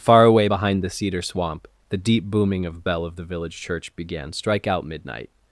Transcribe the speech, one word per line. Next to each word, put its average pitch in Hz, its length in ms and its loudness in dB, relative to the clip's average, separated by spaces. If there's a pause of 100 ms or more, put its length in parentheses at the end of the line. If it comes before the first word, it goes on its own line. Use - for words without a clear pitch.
Far 117 220 8
away 113 240 6
behind 98 400 2
the 92 60 -4
cedar 92 320 -4
swamp 85 440 -6 (240)
the 104 60 -2
deep 104 280 0
booming 98 420 0
of 82 180 -12
bell 85 200 -2
of 85 120 -10
the 90 80 -12
village 82 360 -8
church - 360 -8
began 85 360 -10
strike 104 360 -2
out 90 180 -2
midnight. 71 420 -12 (240)